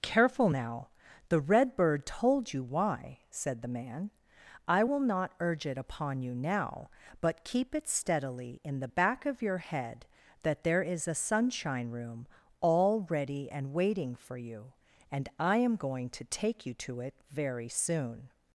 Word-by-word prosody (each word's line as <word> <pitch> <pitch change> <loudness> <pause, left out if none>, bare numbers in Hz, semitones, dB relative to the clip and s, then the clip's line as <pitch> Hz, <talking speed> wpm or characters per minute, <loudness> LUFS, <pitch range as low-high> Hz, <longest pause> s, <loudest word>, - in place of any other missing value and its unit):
"Careful 245 0 +6
now! 115 - -2 0.4
The 165 -2 +4
red 235 - +6
bird 155 -6 +3
told 255 - +2
you 135 -2 -3
why!" 155 - -2
said 130 -5 -4
the 120 +1 -5
man. 130 - -7 0.5
"I 190 +6 +6
will 285 +5 +2
not 195 -9 +1
urge 170 -2 -1
it 135 -2 -3
upon 135 0 -5
you 125 -1 -5
now, 180 +11 -2 0.3
but 165 0 0
keep 255 +3 -1
it 305 0 -3
steadily 130 - -1
in 140 -3 -5
the 135 - -5
back 185 - +2
of 275 -4 -3
your 190 -4 0
head 120 -6 -6 0.4
that 155 -2 -1
there 170 +2 +4
is 175 -2 -2
a 165 - 0
sunshine 170 - +1
room 120 +1 -9 0.3
all 185 +5 +5
ready 140 -3 -2
and 140 -1 -6
waiting 175 - +1
for 125 0 -13
you, 120 +1 -12 0.4
and 140 -1 -4
I 190 +7 +4
am 240 -2 +4
going 130 -4 -4
to - - -11
take 215 - -2
you 125 - -6
to 125 0 -8
it 130 +2 -7 0.2
very 130 -5 -4
soon. 130 -7 -1
155 Hz, 170 wpm, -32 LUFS, 130-200 Hz, 0.5 s, Careful